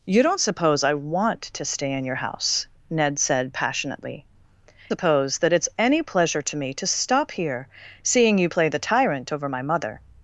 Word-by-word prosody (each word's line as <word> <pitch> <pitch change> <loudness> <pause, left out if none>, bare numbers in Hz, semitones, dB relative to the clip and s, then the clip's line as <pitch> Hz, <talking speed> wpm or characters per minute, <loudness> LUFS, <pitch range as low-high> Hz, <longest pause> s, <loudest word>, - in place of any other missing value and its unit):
"You 215 +6 +4
don't 375 +5 +2
suppose 160 - +2
I 140 +2 +3
want 175 +10 -2
to 155 - -7
stay 140 -1 -3
in 135 -1 -4
your 130 0 -4
house," - - -1 0.2
Ned 145 -3 0
said 130 -2 +1
passionately. 60 - -4 0.6
"Suppose 140 -5 +1
that 170 0 +2
it's 175 - +3
any 270 +9 +4
pleasure 170 - 0
to 150 - -4
me 135 -2 -5
to 190 - -6
stop 275 +10 +2
here, 140 - -5 0.3
seeing 225 -5 +5
you 175 -1 +2
play 165 -1 +1
the 150 0 -3
tyrant 215 - +1
over 145 -1 -4
my 130 -1 -5
mother." 140 -7 -3
155 Hz, 180 wpm, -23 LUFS, 140-200 Hz, 0.6 s, seeing